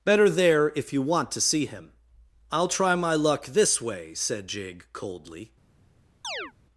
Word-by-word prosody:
Better 205 0 +5
there 160 -5 +4
if 140 - -6
you 140 -1 -1
want 165 +3 -1
to - - -5
see 150 -4 +2
him." 95 -7 -18 0.6
"I'll 170 +4 +1
try 180 0 +2
my 170 -2 -1
luck 150 -2 +1
this 185 +10 +3
way," 85 -9 -10
said 95 -3 -4
Jig 95 -2 -10
coldly. 90 +4 -13
150 Hz, 150 wpm, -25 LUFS, 105-175 Hz, 0.6 s, Better